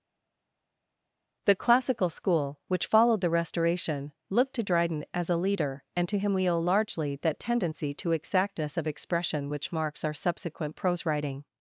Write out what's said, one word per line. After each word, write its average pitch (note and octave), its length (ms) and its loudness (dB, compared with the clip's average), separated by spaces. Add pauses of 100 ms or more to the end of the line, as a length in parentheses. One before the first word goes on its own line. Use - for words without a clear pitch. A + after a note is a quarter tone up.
(1500)
The G3 100 6
classical A#3+ 540 2
school, D3+ 580 0
which - 180 0
followed A3 360 4
the F3 80 2
Restoration, E3 840 0 (160)
looked A#3+ 260 2
to A#3 80 -2
Dryden E3+ 520 0
as E3+ 160 -2
a E3+ 80 4
leader, E3+ 460 -2 (120)
and F3 140 2
to G#3 80 0
him G3 160 0
we F#3+ 160 2
owe E3+ 100 2
largely E3+ 640 0
that D#3 180 0
tendency E3 540 -2
to - 180 -2
exactness E3 640 -2
of D3 100 -2
expression D#3 640 -2
which D3 220 -4
marks D#3+ 320 -4
our D3+ 100 -2
subsequent D#3+ 640 -4
prose F3+ 320 -2
writing. D3 380 -2 (180)